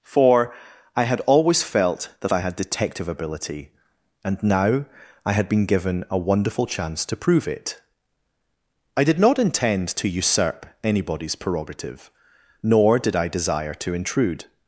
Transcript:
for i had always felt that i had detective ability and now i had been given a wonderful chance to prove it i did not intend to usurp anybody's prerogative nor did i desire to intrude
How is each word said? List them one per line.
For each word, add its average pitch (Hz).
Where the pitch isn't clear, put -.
for 123
i 123
had 120
always 160
felt 90
that 98
i 92
had 90
detective 92
ability 78
and 95
now 104
i 101
had 101
been 107
given 90
a 95
wonderful 98
chance 80
to -
prove 170
it -
i 139
did 156
not 233
intend 110
to 107
usurp 87
anybody's 82
prerogative 76
nor 110
did 113
i 85
desire 80
to 87
intrude 90